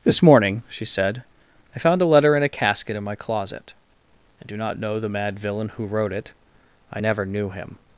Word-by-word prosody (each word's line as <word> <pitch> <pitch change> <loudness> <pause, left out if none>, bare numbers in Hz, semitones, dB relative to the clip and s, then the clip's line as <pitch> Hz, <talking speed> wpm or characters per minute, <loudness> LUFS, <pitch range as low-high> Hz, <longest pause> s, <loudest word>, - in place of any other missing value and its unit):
"This - - +4
morning," 115 - +7
she 110 - -10
said, 100 +2 0 0.5
"I - - -9
found 170 +2 +3
a 180 - +4
letter 150 -1 +6
in 145 - +2
a 145 - +2
casket 105 -2 -1
in 105 - -7
my 100 0 -6
closet. 105 -2 -6 0.7
I - - -20
do 105 - -11
not 110 0 -5
know 110 0 -4
the 110 -1 -5
mad 105 -1 -4
villain 105 +1 -5
who 115 - -7
wrote 105 0 -3
it. 100 +3 -8 0.6
I 100 - -8
never 110 -1 -1
knew 100 +1 -5
him." 95 - -13
105 Hz, 210 wpm, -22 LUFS, 100-115 Hz, 0.7 s, morning